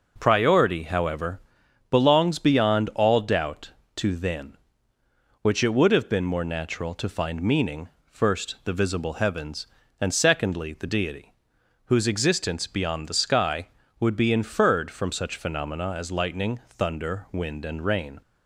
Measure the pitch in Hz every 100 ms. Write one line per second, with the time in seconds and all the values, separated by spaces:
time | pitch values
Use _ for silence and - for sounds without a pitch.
0 | _ - 120 107 123 185 113 85 78 90
1 | 82 78 82 95 _ _ _ _ _ 127
2 | 135 151 170 156 151 135 107 107 107 -
3 | 107 117 107 95 76 76 - _ _ -
4 | 104 87 90 80 69 - _ _ _ _
5 | _ _ _ _ 107 - 120 117 185 202
6 | - 101 90 87 85 82 80 - 85 87
7 | 101 - 82 85 95 151 101 76 82 _
8 | _ - 110 92 - - - 90 98 90
9 | 80 78 107 82 76 76 - _ _ _
10 | - - 165 160 98 85 78 76 85 107
11 | 85 69 - _ _ _ _ _ _ 123
12 | 110 104 139 180 - 82 - 101 87 80
13 | 76 - - 127 85 78 - _ _ _
14 | 113 104 117 113 107 - 208 92 78 -
15 | 92 - 90 - 87 76 73 78 90 85
16 | 87 90 90 87 101 123 _ - 87 80
17 | 80 95 - 90 82 76 78 80 90 104
18 | 73 69 _ _